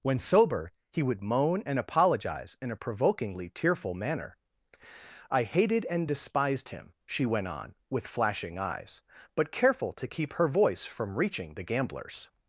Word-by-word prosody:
When 135 Hz, -1 st, +2 dB
sober, 205 Hz, -, +5 dB, 0.2 s
he 165 Hz, -, +1 dB
would 125 Hz, -7 st, -1 dB
moan 140 Hz, -, +2 dB
and 140 Hz, -1 st, -2 dB
apologize 120 Hz, -, +2 dB
in 130 Hz, -2 st, -6 dB
a -, -, -4 dB
provokingly 105 Hz, -, -1 dB
tearful 165 Hz, -, 0 dB
manner. 90 Hz, -, -4 dB, 0.9 s
I -, -, +3 dB
hated 215 Hz, -, +2 dB
and 170 Hz, -2 st, -1 dB
despised 140 Hz, -2 st, 0 dB
him," -, -, -14 dB
she 135 Hz, -, 0 dB
went 110 Hz, -5 st, 0 dB
on, 90 Hz, -, -9 dB, 0.2 s
with -, -, -2 dB
flashing 85 Hz, +2 st, -1 dB
eyes, 95 Hz, 0 st, -5 dB, 0.3 s
but 155 Hz, 0 st, +1 dB
careful 255 Hz, +1 st, +3 dB
to -, -, -8 dB
keep 155 Hz, -4 st, -4 dB
her 170 Hz, -1 st, +4 dB
voice 195 Hz, +8 st, +3 dB
from 100 Hz, -3 st, -6 dB
reaching 165 Hz, -, -1 dB
the -, -, -9 dB
gamblers. -, -, -4 dB
135 Hz, 160 wpm, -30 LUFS, 110-170 Hz, 0.9 s, sober